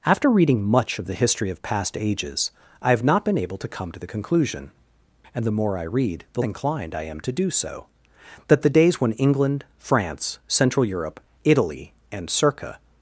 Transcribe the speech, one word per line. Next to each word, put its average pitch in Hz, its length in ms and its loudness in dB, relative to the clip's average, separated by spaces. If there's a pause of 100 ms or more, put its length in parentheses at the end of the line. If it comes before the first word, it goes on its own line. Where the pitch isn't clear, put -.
After 254 280 2
reading 143 320 4
much 110 340 2
of 98 80 -10
the 95 80 -6
history 104 380 0
of 87 100 -10
past 101 340 -4
ages, 95 540 -4 (320)
I - 80 0
have 120 140 2
not 160 200 2
been 202 140 0
able 92 220 -6
to - 80 -8
come 90 240 -8
to 85 80 -16
the 90 80 -12
conclusion 107 640 -2 (640)
and 117 120 -4
the 113 60 0
more 104 260 -2
I 87 60 -6
read, 92 500 -4
the 123 100 -2
inclined 110 540 -4
I 80 100 -6
am 78 180 -10
to 127 100 -6
do 185 180 -2
so 71 360 -8 (640)
that - 140 6
the 151 80 4
days 160 300 4
when 117 140 2
England, 139 500 2 (140)
France, 87 600 -2 (100)
Central 131 360 2
Europe, 90 360 -4 (240)
Italy, 95 500 2 (180)
and 90 180 -8
circa. 123 500 0 (220)